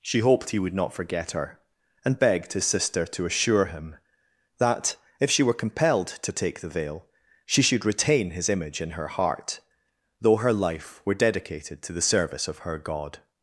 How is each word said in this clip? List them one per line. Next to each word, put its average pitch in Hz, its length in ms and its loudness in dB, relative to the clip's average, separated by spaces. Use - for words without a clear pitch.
She - 180 0
hoped 127 300 4
he 107 100 -2
would 92 140 -2
not 95 200 -2
forget 85 380 -6
her, 76 280 -6
and 131 160 0
begged 95 340 2
his 95 120 -2
sister - 400 0
to 87 200 -6
assure 101 400 2
him, 80 300 -10
that, - 380 0
if 139 100 2
she - 140 2
were 120 100 4
compelled 113 540 0
to - 240 -8
take - 280 -4
the 87 100 -10
veil, 78 360 -6
she - 160 4
should 123 240 2
retain 110 460 2
his 85 180 -2
image 82 320 -2
in 80 100 -6
her 78 160 -8
heart, - 520 -2
though 110 160 6
her 117 160 2
life 85 520 -2
were 98 100 0
dedicated 90 680 -2
to 87 100 -10
the 85 80 -4
service - 460 0
of 76 120 -8
her 80 200 -8
God. 76 400 -8